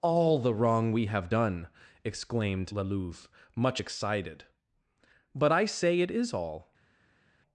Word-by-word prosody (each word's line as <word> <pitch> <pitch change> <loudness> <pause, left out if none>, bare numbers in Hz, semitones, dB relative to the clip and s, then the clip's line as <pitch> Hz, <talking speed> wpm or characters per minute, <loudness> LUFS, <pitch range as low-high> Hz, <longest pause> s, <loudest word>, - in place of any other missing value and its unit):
"All 165 -2 +4
the 125 -1 +2
wrong 115 0 +3
we 115 +1 +1
have 100 -4 -3
done!" 95 -6 0 0.4
exclaimed 100 -4 -3
La 105 -1 -3
Louve, 95 -3 -6 0.3
much 130 +2 +1
excited. 100 -2 -4 0.9
"But 150 +1 +4
I 190 +6 +5
say 175 -4 +2
it 180 - +2
is 240 +1 -2
all. 80 -2 -6
115 Hz, 135 wpm, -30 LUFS, 100-155 Hz, 0.9 s, I